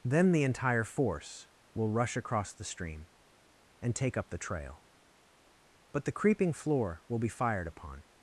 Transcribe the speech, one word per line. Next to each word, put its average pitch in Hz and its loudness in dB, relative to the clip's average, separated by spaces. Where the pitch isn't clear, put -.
Then 165 6
the 156 6
entire 123 2
force - -2
will 110 0
rush 117 0
across 110 -2
the - -14
stream 80 -10
and 120 0
take 127 -2
up 104 -4
the 87 -8
trail." 73 -8
"But 143 -4
the 143 0
creeping 196 2
floor 120 -2
will 117 0
be 113 0
fired 104 0
upon." 69 -12